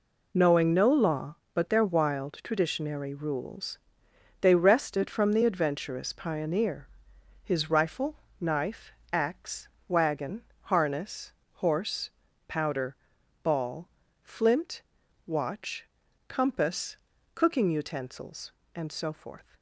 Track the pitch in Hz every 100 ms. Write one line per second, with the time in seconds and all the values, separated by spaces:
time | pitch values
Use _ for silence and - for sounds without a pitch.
0 | _ _ _ 180 180 170 165 170 220 294
1 | 196 143 139 - _ - 170 220 208 170
2 | 151 139 139 - - 156 165 - 151 147
3 | 139 143 151 135 127 196 - - _ _
4 | _ _ _ _ 190 180 180 247 - 196
5 | 196 - 208 220 233 185 156 143 - 127
6 | 131 - 175 156 156 185 220 139 143 -
7 | - - _ - - 170 151 156 160 -
8 | 160 - _ _ 165 151 165 - - -
9 | - 170 147 - - - - _ - 175
10 | 160 147 139 226 _ _ - 180 151 143
11 | 202 - - _ _ _ 175 156 214 -
12 | - _ _ _ - 160 156 139 131 -
13 | _ _ _ _ 165 143 123 139 175 _
14 | _ _ - - 220 254 339 - _ _
15 | _ _ - 156 127 208 - - - _
16 | _ _ _ - 262 - 156 - - -
17 | _ _ _ - 330 285 190 156 143 147
18 | 131 - - - - _ _ - 156 -
19 | 156 151 - - _ _